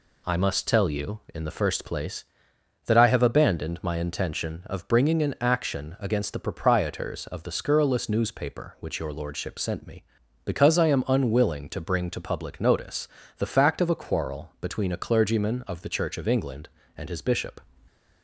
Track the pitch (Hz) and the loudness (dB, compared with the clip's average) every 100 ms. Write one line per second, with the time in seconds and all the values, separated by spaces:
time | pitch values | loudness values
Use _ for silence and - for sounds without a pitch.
0 | _ _ - 87 95 - - 113 92 71 | _ _ -2 0 2 0 2 2 2 0
1 | 73 110 - 82 78 - 101 - - 78 | -4 -6 -8 -6 -6 -2 -2 -2 -4 -4
2 | 80 - - _ _ _ _ _ - 113 | -4 -8 -14 _ _ _ _ _ 2 6
3 | 120 120 120 143 139 82 80 87 90 85 | 6 6 4 4 4 2 -2 -4 -2 -2
4 | 87 - 90 - 82 82 90 95 - 117 | -2 -2 -4 -2 -6 -8 -6 -8 2 4
5 | 147 165 147 - 123 123 - 73 76 80 | 4 2 0 0 0 0 -2 -6 -8 -8
6 | 101 - 101 - - - 127 117 78 - | -2 -2 -2 -4 -6 0 4 4 2 -4
7 | - - - 87 85 - - 151 147 123 | -8 -8 -8 -8 -8 -6 0 2 4 0
8 | - 107 113 - 71 - - - 80 - | 0 0 0 -4 -8 -8 -14 -10 -10 -6
9 | 78 73 73 73 65 - - 101 - - | -6 -4 -6 -6 -8 -6 -4 -4 -6 -16
10 | _ _ _ _ - - 143 165 160 139 | _ _ _ _ -6 4 4 6 4 4
11 | 127 135 127 117 110 73 71 98 82 92 | 2 2 4 4 2 0 -6 -8 -2 -2
12 | 87 92 - 85 78 - 113 113 - - | -2 -6 -4 -4 -4 0 2 2 -2 -10
13 | - - - _ 101 - 143 - 170 165 | -12 -18 -20 _ 0 2 2 2 -2 -2
14 | - 90 69 71 - _ 90 - 95 87 | -2 -2 -2 -6 -12 _ -6 -2 -2 -2
15 | - 113 104 110 104 123 - 87 92 - | 2 4 4 2 0 -2 -6 -8 -4 -4
16 | 82 - 80 120 73 67 - _ _ - | -4 -2 0 0 -2 -8 -12 _ _ -10
17 | 73 85 - 120 - - - _ _ _ | -8 -4 0 -2 -2 -12 -20 _ _ _
18 | _ _ | _ _